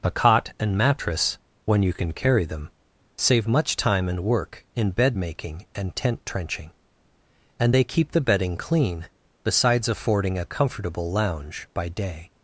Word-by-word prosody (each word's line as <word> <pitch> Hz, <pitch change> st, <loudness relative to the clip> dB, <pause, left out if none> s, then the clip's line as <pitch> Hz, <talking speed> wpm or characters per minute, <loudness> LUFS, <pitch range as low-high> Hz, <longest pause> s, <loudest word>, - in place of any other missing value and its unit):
A -, -, +2 dB
cot -, -, +4 dB
and 105 Hz, -3 st, 0 dB
mattress, 110 Hz, -, +2 dB, 0.3 s
when 105 Hz, -2 st, +3 dB
you 90 Hz, -2 st, +1 dB
can 85 Hz, -2 st, -4 dB
carry 120 Hz, +6 st, +2 dB
them, 80 Hz, -1 st, -9 dB, 0.4 s
save 115 Hz, -4 st, +4 dB
much 140 Hz, +8 st, +2 dB
time 95 Hz, -3 st, +1 dB
and 90 Hz, 0 st, -3 dB
work 105 Hz, -2 st, -2 dB
in 105 Hz, -5 st, 0 dB
bed 120 Hz, +3 st, +2 dB
making 85 Hz, 0 st, -7 dB
and 95 Hz, -3 st, -6 dB
tent 125 Hz, -2 st, -1 dB
trenching, 85 Hz, -3 st, -5 dB, 0.9 s
and 120 Hz, +1 st, +3 dB
they 130 Hz, 0 st, +5 dB
keep 150 Hz, +5 st, 0 dB
the 165 Hz, -6 st, +1 dB
bedding 95 Hz, -5 st, +2 dB
clean, 110 Hz, -, 0 dB, 0.4 s
besides 120 Hz, -2 st, +4 dB
affording 100 Hz, -4 st, 0 dB
a 90 Hz, -, -2 dB
comfortable 85 Hz, -, -3 dB
lounge 85 Hz, -8 st, -3 dB
by 85 Hz, -, -3 dB
day. 85 Hz, -1 st, -7 dB
100 Hz, 160 wpm, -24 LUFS, 85-120 Hz, 0.9 s, they